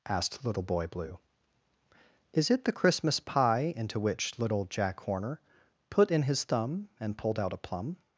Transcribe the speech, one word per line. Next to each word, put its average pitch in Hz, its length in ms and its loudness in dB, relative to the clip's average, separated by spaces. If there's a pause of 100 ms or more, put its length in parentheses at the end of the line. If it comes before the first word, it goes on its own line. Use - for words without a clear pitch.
asked - 380 -2
Little 107 200 -2
Boy 87 240 0
Blue. 85 320 -8 (1120)
"Is - 180 4
it 262 140 2
the 220 60 4
Christmas - 500 2
pie 131 580 2
into 110 220 -4
which 104 400 -2
Little 107 260 0
Jack 95 360 -4
Horner 107 380 -4 (500)
put 202 220 4
in 156 120 4
his 135 200 0
thumb 139 460 -2 (100)
and 107 180 -4
pulled 110 220 -2
out 95 140 -2
a 90 40 -8
plum?" 107 400 -6 (200)